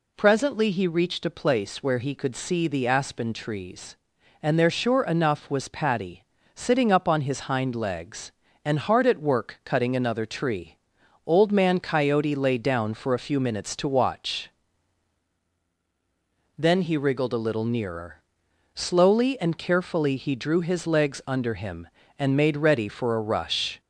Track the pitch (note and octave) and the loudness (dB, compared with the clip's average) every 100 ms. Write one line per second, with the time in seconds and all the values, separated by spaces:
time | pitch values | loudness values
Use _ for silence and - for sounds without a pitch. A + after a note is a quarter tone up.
0 | _ - G#3 G#3+ C#4 G#3+ A3 F3+ F#3 E3 | _ 2 4 4 0 0 0 2 0 0
1 | F3 - E3+ - D#3+ A#2+ G2 - C3+ B2 | -2 -2 -6 -2 0 0 -2 -6 -2 -2
2 | C3 C3+ C3+ A#2 - F3 E3 C#3 A#2+ C3 | -2 -4 -6 -6 -4 -2 0 0 2 0
3 | C3 - A#2 A2 - G#2 F2+ - - - | 0 -6 -6 -6 -6 -8 -8 -14 -18 -20
4 | _ _ _ _ D3+ E3 E3 - A#3+ C4 | _ _ _ _ 0 4 4 2 0 0
5 | A#3+ E3+ D#3+ D3 - C#3 - - D3 A#2 | 2 2 2 0 -2 -4 -4 -4 -2 -2
6 | F#2 F2 _ _ _ - - B3 A#3 F#3 | -4 -14 _ _ _ -10 0 2 4 4
7 | F3+ D#3 C3+ C3 - C3 C3 A#2 G#2+ F2 | 4 0 0 -6 -2 -2 -2 -2 -4 -6
8 | F#2 - - _ _ _ D3+ D3+ - A#3 | -10 -16 -18 _ _ _ -2 -2 2 2
9 | B3 A3+ D3 B2 - - - C3+ B2 B2+ | 4 2 2 0 -2 -18 -4 0 0 0
10 | B2 A2+ A2 - C#3+ G2 E2 _ _ _ | 0 -2 -6 -4 -4 -4 -8 _ _ _
11 | _ _ - E3+ G#3 G3+ F#3 F3+ - D#3 | _ _ 2 4 4 4 2 0 0 0
12 | C#3+ D3 D3+ C#3+ C3+ B2+ C3+ B2+ G#2+ A2 | 2 2 0 0 0 0 0 0 -2 -4
13 | C3+ B2 - C#3+ B2 G#2+ - - D3 C3 | -2 -2 -2 -2 0 -4 -6 -6 0 2
14 | G2+ D#2+ - - - _ _ _ _ _ | 2 -2 -8 -8 -10 _ _ _ _ _
15 | _ _ _ _ _ _ _ _ _ _ | _ _ _ _ _ _ _ _ _ _
16 | _ _ _ _ _ - D#3+ F#3 E3+ D3+ | _ _ _ _ _ 0 2 2 2 0
17 | C#3 B2+ B2+ A#2+ A2 A2 A2+ A#2+ G2 E2+ | 0 0 -2 0 -2 -2 -2 -2 -4 -8
18 | E2+ - _ _ _ _ _ - - F3 | -12 -18 _ _ _ _ _ -12 -2 6
19 | F#3 A3 B3+ C4+ E3+ D#3+ - F3+ - E3+ | 6 6 2 0 -2 -2 0 0 0 -2
20 | D3 C3 - B2+ C#3+ E3+ E3+ F3+ E3 D#3 | 0 -2 -4 -4 0 0 0 -4 0 2
21 | D3 B2+ - C3 A#2+ G2+ G2+ E2+ E2 _ | 2 -2 -4 -2 -2 -4 -8 -10 -14 _
22 | _ - C#3 C3+ D3+ D3 D3+ C3+ G#2 - | _ -4 0 2 2 2 2 2 0 -2
23 | B2 A2+ G#2+ G2 D#2+ - - - | -2 0 0 -2 -2 -4 -4 -8